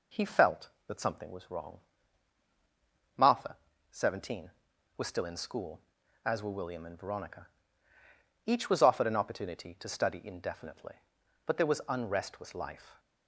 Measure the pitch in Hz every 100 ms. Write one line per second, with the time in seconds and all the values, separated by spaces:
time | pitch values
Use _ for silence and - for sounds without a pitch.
0 | _ - 202 - 113 82 - _ - 107
1 | 104 80 82 92 - 87 80 87 _ _
2 | _ _ _ _ _ _ _ _ _ _
3 | _ - 135 120 - - _ _ _ -
4 | 110 95 - 104 82 _ _ _ _ -
5 | 90 - 87 87 - 123 85 82 _ _
6 | _ _ - 113 104 98 87 85 82 85
7 | 95 104 85 - - _ _ _ _ -
8 | - - _ _ - 240 - 175 135 -
9 | 113 110 98 107 98 82 90 85 104 -
10 | 101 90 98 90 90 85 120 - - -
11 | _ _ _ _ - 160 156 147 - 127
12 | 110 95 - - - 90 73 73 - -
13 | _ _